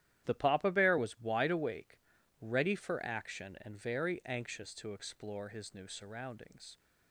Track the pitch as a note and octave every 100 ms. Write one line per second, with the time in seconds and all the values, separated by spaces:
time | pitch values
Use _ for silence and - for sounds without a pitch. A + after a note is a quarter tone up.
0 | _ _ - D#3+ C3+ D3+ G3 F#3 F#3+ E3+
1 | A2+ - A2+ A2+ C#3+ E3+ C#3 F#2+ - -
2 | _ _ _ _ A2+ B2 D#3+ G3+ - E3+
3 | - A2+ - - G2 F2+ A2 G#2 A#2+ B2
4 | E3+ F3+ - B2 A#2+ - G2 - A2 G2
5 | - - G#2+ G2+ G#2 A2 G2+ G2+ F#2+ -
6 | G2+ A2 C3 A2 - - - - _ _
7 | _